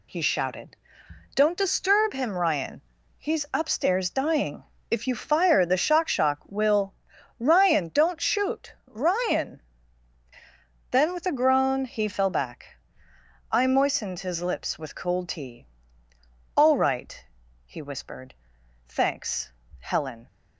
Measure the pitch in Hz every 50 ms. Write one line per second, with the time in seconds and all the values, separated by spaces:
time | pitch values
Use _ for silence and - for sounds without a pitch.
0 | _ _ - 175 151 - - - 135 131 - 117 120 - - _ _ _ - -
1 | - - - - - _ - - 277 320 349 - - 359 - - - 370 403 427
2 | 427 427 - 262 262 226 190 180 175 165 156 143 127 - - 139 _ _ _ _
3 | _ _ _ _ - 294 320 302 - - - 294 330 - - - - 185 180 190
4 | 185 175 _ 262 269 311 330 285 190 147 151 151 - _ _ _ _ _ 233 220
5 | - 254 247 - - - 302 320 359 370 285 202 180 165 180 180 - - - 320
6 | 320 - - - 165 147 147 _ - - 196 208 214 214 208 208 196 196 _ _
7 | _ _ - - - _ _ _ 233 269 330 370 392 381 294 202 170 165 _ 285
8 | 311 349 339 - - - - 403 415 370 - - - - - _ _ - - 214
9 | 262 330 392 466 508 427 277 180 151 - 139 147 _ _ _ _ _ _ _ _
10 | _ _ _ _ _ _ - - - - _ _ _ _ _ _ _ _ - 254
11 | 294 339 359 359 - 370 294 240 254 262 262 262 262 262 269 269 269 240 - -
12 | 214 208 - - 196 190 180 151 135 120 123 _ - - - _ _ _ _ -
13 | - - - - - - - _ _ - - 233 254 262 262 269 277 285 - -
14 | 220 190 185 175 - 185 175 160 175 180 170 - - - - - 160 147 - -
15 | - 180 180 185 180 180 - 165 139 127 120 120 - _ _ _ _ _ _ -
16 | _ _ _ _ _ _ _ _ _ _ _ - 294 320 302 220 170 143 131 -
17 | - - - - - - - - - - - _ _ _ - 165 143 143 139 -
18 | - - 139 131 131 131 - _ _ _ _ _ _ _ _ _ _ _ - -
19 | 233 165 - - - - - - - - _ _ _ - - - - - 190 165
20 | 143 135 120 113 117 - _ _ _ _ _